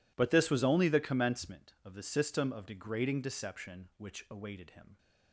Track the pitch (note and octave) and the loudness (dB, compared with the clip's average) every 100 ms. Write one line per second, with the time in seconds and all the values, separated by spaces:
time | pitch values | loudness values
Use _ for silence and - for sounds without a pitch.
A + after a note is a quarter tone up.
0 | _ - B2 E3 D#3+ C3+ C3 E3 F3 D3 | _ 0 6 6 6 4 4 6 6 4
1 | D3 C3 B2 A#2+ - E2+ - _ G2 F#2+ | 2 0 0 -2 -8 -14 -20 _ -16 -14
2 | - C#3+ D3 - C3+ A#2 G2+ G2 G2+ A2 | -4 -2 0 0 -2 -4 -10 -12 -6 -2
3 | B2+ C#3 C3 - G2+ - - F#2 F#2 _ | 0 -2 -4 -6 -10 -10 -12 -14 -16 _
4 | G#2 - - G#2 G#2 G2 E2 - - G#2 | -12 -12 -14 -12 -10 -12 -14 -20 -20 -20
5 | _ _ _ | _ _ _